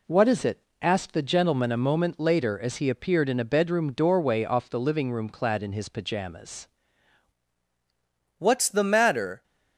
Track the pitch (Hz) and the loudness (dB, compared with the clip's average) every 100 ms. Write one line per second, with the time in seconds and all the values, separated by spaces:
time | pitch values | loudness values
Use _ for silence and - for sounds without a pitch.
0 | - 170 220 240 127 98 _ _ - - | 0 4 4 4 0 -4 _ _ 0 0
1 | - 165 135 175 175 131 120 120 131 156 | 0 -6 0 0 2 0 0 0 0 0
2 | 175 156 156 170 120 101 120 - 139 120 | -2 -2 0 2 0 0 -2 0 -2 -2
3 | - 175 139 123 113 147 170 175 151 123 | 0 2 2 0 2 2 2 0 -2 2
4 | 160 185 139 110 110 123 - 120 131 156 | 2 4 2 0 0 -2 -2 -4 -2 -2
5 | 131 120 110 - 120 107 104 104 101 - | -2 -4 -6 -4 -2 -2 -4 -6 -8 -8
6 | 95 107 92 85 107 - - _ _ _ | -6 -6 -8 -14 -18 -18 -20 _ _ _
7 | _ _ _ _ _ _ _ _ _ _ | _ _ _ _ _ _ _ _ _ _
8 | _ _ _ _ 185 254 - 202 196 214 | _ _ _ _ 0 2 0 0 2 2
9 | 233 131 95 92 _ _ _ | 2 0 -4 -8 _ _ _